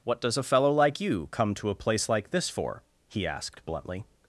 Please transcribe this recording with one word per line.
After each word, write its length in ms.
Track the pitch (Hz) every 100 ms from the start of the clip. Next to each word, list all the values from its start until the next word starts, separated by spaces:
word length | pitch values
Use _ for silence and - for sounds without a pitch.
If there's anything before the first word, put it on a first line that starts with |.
"What 160 | - 120
does 160 | 123
a 60 | 117
fellow 300 | 127 131 143
like 280 | 147 147 139
you 280 | 202 104 73
come 240 | - 104
to 140 | 101 104
a 60 |
place 340 | 98 - 110 -
like 220 | 110 101
this 180 | 180 -
for?" 360 | - 67 - _ _ _
he 180 | 110 82
asked 380 | 73 - - -
bluntly. 400 | 78 - 90 - _